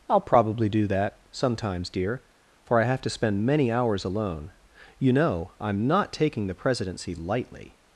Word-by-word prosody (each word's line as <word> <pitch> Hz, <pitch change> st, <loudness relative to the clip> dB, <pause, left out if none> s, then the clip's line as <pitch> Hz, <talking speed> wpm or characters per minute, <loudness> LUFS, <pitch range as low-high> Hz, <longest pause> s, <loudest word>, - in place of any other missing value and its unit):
"I'll 205 Hz, -4 st, +5 dB
probably 115 Hz, -, +4 dB
do 105 Hz, 0 st, +2 dB
that, 100 Hz, +1 st, -1 dB
sometimes, 110 Hz, -9 st, -2 dB
dear, 110 Hz, +7 st, -3 dB, 0.4 s
for 120 Hz, -, +4 dB
I 110 Hz, -, +4 dB
have 130 Hz, +2 st, 0 dB
to -, -, -3 dB
spend 105 Hz, -2 st, -1 dB
many 140 Hz, -2 st, +3 dB
hours 115 Hz, -5 st, +1 dB
alone. 95 Hz, -6 st, -4 dB, 0.5 s
You 130 Hz, -2 st, +3 dB
know, 125 Hz, -, +1 dB
I'm 105 Hz, +2 st, -1 dB
not 195 Hz, +7 st, +3 dB
taking 150 Hz, -10 st, 0 dB
the 95 Hz, -, -6 dB
presidency 95 Hz, -5 st, -3 dB
lightly." 85 Hz, 0 st, -6 dB
110 Hz, 165 wpm, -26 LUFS, 95-130 Hz, 0.5 s, I'll